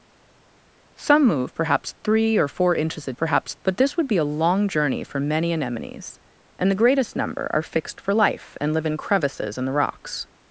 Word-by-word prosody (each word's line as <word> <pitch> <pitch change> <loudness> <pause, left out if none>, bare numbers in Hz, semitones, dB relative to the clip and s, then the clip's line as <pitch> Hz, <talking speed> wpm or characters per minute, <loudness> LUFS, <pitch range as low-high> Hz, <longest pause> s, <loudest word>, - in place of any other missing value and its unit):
Some 290 -1 +5
move 130 - +1
perhaps 160 -3 -1
three 220 +1 +3
or 145 - +3
four 180 +3 +1
inches 155 -2 -3
a - - -3
perhaps; 160 -3 0
but 190 -1 0
this 275 +5 +2
would 320 -5 +1
be 210 -6 +1
a 155 - +3
long 165 +7 +1
journey 150 -7 0
for 140 - -6
many 155 +4 0
anemones, 125 -7 -6 0.4
and 185 - +2
the 195 - +2
greatest 245 +4 +3
number - - -3
are 155 - +2
fixed 160 0 -5
for 200 - -1
life 215 -1 +1
and 150 +1 0
live 160 0 -1
in 155 0 -1
crevices 140 - -1
in 130 - -2
the 130 - -2
rocks. 145 +1 -2
165 Hz, 195 wpm, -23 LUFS, 145-205 Hz, 0.4 s, Some